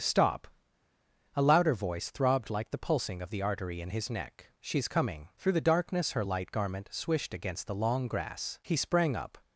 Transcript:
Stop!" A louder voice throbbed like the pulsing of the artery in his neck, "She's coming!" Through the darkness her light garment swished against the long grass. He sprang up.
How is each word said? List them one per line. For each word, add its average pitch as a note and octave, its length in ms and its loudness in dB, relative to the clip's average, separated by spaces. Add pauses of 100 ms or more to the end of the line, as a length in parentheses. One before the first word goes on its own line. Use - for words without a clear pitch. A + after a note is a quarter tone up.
Stop!" - 460 2 (880)
A C#3+ 60 4
louder D#3 320 6
voice F2+ 340 -4
throbbed C3 400 2
like A2 220 -2
the - 80 -6
pulsing G#2+ 420 0
of F2 80 -6
the G2 140 -2
artery F#2 380 -2
in F2+ 100 -6
his G#2+ 180 -4
neck, F#2 380 -8 (140)
"She's - 280 -2
coming!" F2 480 -2
Through F#3+ 160 0
the E3+ 80 2
darkness E3+ 520 2
her A2 120 0
light F#2 280 -2
garment G2 380 -2
swished - 440 -4
against F2+ 340 -6
the G2+ 80 -4
long A#2 320 0
grass. - 560 -6
He D#3+ 140 -2
sprang E3+ 360 2
up. D2 260 -6 (160)